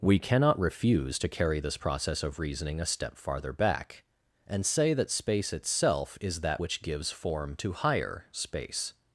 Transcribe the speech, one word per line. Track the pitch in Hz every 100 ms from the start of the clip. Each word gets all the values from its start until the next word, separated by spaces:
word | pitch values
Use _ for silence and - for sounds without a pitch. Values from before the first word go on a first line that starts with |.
We | 92 98
cannot | - 123 147 -
refuse | 85 - 117 95 65 -
to | 82
carry | - 82 76
this | 71
process | - 82 73 - 76
of | 76 71
reasoning | 76 69 76 78
a |
step | 80 - 60 -
farther | - 69 69
back, | 67 104 71 - - _ _ _ _ -
and | 101
say | 95 - 156
that | 143 -
space | - - 104 -
itself | 82 - - 151 73 69 -
is | 98 82
that | 80 76
which | 87 -
gives | - 73 -
form | - 87 78 73 73
to | 104
higher, | 85 151 120 52 - -
space. | - - 76 - - - _ _